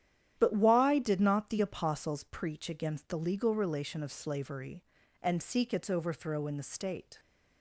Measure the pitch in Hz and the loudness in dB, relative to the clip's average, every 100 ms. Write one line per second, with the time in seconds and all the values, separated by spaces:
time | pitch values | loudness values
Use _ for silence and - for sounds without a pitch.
0 | _ _ _ _ 226 208 220 233 277 294 | _ _ _ _ 4 6 6 6 6 4
1 | 240 185 202 208 208 214 202 - 165 147 | 2 4 4 4 0 -2 -2 0 -2 -2
2 | 160 147 - - 170 151 - 156 156 151 | -4 -6 -8 -8 -6 -6 -10 -4 -4 -4
3 | _ 165 165 196 233 214 190 147 143 160 | _ -4 -2 0 0 2 0 -2 -4 -6
4 | 143 - 151 143 135 139 135 160 _ _ | -8 -8 -6 -6 -6 -8 -10 -14 _ _
5 | _ _ 180 175 - 247 240 185 - 175 | _ _ -2 -2 0 -2 0 -2 0 -2
6 | 165 151 165 151 147 147 135 - 196 170 | -2 -4 -4 -4 -2 -6 -8 -8 -6 -6
7 | - - _ _ _ _ | -10 -20 _ _ _ _